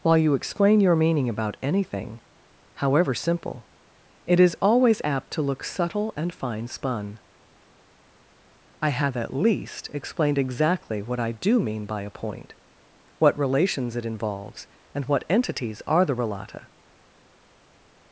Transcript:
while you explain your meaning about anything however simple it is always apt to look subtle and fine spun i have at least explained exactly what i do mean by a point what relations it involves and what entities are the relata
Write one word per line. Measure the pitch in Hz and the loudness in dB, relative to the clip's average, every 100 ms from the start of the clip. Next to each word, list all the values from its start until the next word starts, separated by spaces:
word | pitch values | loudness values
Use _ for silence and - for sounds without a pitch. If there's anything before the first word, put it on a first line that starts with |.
while | 170 160 | 4 4
you | 156 | 4
explain | 139 - - 202 214 | 2 -2 2 4 6
your | 196 | 6
meaning | 165 160 160 123 | 4 4 2 0
about | 110 107 - | 0 -2 -2
anything | 135 190 190 98 - 113 _ _ _ _ _ | -2 -2 -2 -6 -6 -12 _ _ _ _ _
however | - 139 143 170 | -2 2 4 2
simple | 123 - 170 - - - _ _ _ _ _ | 0 -2 -2 -4 -10 -16 _ _ _ _ _
it | - 175 | 2 6
is | 180 - | 6 6
always | 202 240 254 214 | 2 4 4 4
apt | 147 135 - | 0 -2 -4
to | - | -4
look | 139 131 | -2 -2
subtle | - - 175 208 214 - | -6 -4 -2 -2 -4 -4
and | 175 | -6
fine | - 127 107 117 | -4 -6 -4 -6
spun | - 135 117 104 107 _ _ _ _ _ _ _ _ _ _ _ _ _ _ _ _ | -6 -4 -4 -6 -10 _ _ _ _ _ _ _ _ _ _ _ _ _ _ _ _
i | 151 | -2
have | 127 143 123 | 0 -2 -2
at | 117 | -4
least | 135 214 143 110 - - | 0 0 0 -4 -14 -10
explained | 143 - - 147 139 | -10 -8 -2 0 0
exactly | 131 123 156 180 - 107 | -2 0 0 0 -4 -6
what | 107 120 | -4 -4
i | 117 | -4
do | 113 196 240 | -2 0 2
mean | 123 110 104 | 0 -4 -6
by | 107 | -6
a | 101 | -6
point | - 110 104 - - _ _ _ _ _ _ | -8 -8 -8 -14 -20 _ _ _ _ _ _
what | 151 147 | 2 4
relations | 139 135 190 - 123 | 0 2 0 0 -4
it | 117 113 | -4 -6
involves | 110 107 98 101 - - _ _ | -4 -4 -4 -10 -14 -20 _ _
and | 147 | -8
what | 123 143 - | -2 -2 2
entities | 202 247 - 117 107 - | 0 0 -4 -6 -8 0
are | 160 170 | 2 2
the | 120 | 0
relata | 117 98 104 - - _ _ _ _ _ _ _ _ _ _ _ _ _ _ | -2 -4 -8 -14 -18 _ _ _ _ _ _ _ _ _ _ _ _ _ _